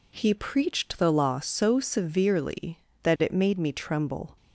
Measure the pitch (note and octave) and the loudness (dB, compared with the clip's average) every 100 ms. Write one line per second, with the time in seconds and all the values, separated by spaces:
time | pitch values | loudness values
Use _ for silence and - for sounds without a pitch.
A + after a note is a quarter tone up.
0 | _ - A3 G#3 - C#4 D4+ - - - | _ -2 0 0 0 0 0 -4 -6 0
1 | E3+ D3+ C#3 B2+ - - G#3+ B3+ - A3+ | 2 4 2 -2 -6 0 2 2 0 -4
2 | E3+ E3 F#3+ F#3 C3+ - E3 E3 _ _ | -2 0 2 0 -2 -6 -10 -12 _ _
3 | E3 E3 D#3+ F#3 G3 F#3+ D#3 C3+ - D3+ | 0 2 2 2 2 2 -2 -4 -4 -2
4 | D3+ - - - _ | -2 -6 -10 -16 _